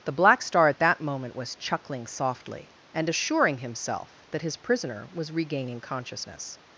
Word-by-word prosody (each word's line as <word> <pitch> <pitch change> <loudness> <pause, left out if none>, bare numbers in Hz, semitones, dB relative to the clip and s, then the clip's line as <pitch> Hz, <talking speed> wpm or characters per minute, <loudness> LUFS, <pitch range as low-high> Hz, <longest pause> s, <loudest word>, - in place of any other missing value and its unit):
The 155 - -3
Black 205 - +8
Star 165 -5 +6
at 140 - -1
that 165 +1 +5
moment 135 -5 -5
was 130 0 -7
chuckling 140 -8 -4
softly 130 +1 -5 0.2
and 160 +1 -1
assuring 220 - +3
himself 120 -3 -7
that 155 - -4
his 160 -3 -3
prisoner 245 0 -2
was 160 -3 -6
regaining 140 -7 -4
consciousness. 130 0 -8
150 Hz, 160 wpm, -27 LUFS, 130-165 Hz, 0.2 s, Black